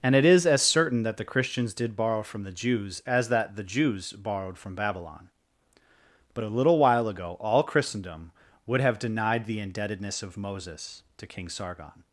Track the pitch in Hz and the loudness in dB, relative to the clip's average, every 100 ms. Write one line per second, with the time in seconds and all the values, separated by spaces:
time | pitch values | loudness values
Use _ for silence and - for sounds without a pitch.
0 | 127 135 156 180 175 139 - 160 160 120 | 6 6 8 8 6 4 4 4 2 0
1 | 113 107 107 131 123 - 120 - 117 107 | -2 -6 -2 -2 0 -2 -4 -2 -4 -2
2 | 113 110 107 104 98 92 120 120 101 87 | -2 -2 -4 -10 -10 -4 0 0 -2 -10
3 | - 123 113 117 104 101 98 113 151 98 | 0 0 2 0 0 -8 -6 0 0 0
4 | - 104 104 101 95 90 98 95 104 92 | -8 -8 -6 -4 -6 -10 -12 -4 -2 -4
5 | 85 80 90 _ _ _ _ _ _ _ | -10 -16 -20 _ _ _ _ _ _ _
6 | _ _ _ - 107 113 143 165 135 120 | _ _ _ -8 -4 2 4 6 6 6
7 | 113 92 87 87 107 123 147 147 - 107 | 2 -4 -10 -8 2 2 4 0 0 -8
8 | 90 80 80 _ _ _ - 123 135 107 | -10 -12 -16 _ _ _ -4 2 2 0
9 | 120 110 110 117 107 107 98 90 104 101 | -4 -2 0 0 -2 -6 -6 -6 -6 -6
10 | 101 - 101 101 101 98 90 78 - - | -8 -8 -10 -10 -8 -8 -12 -14 -16 -18
11 | _ - - - 87 - 92 85 76 - | _ -20 -16 -12 -12 -10 -10 -10 -16 -20
12 | _ | _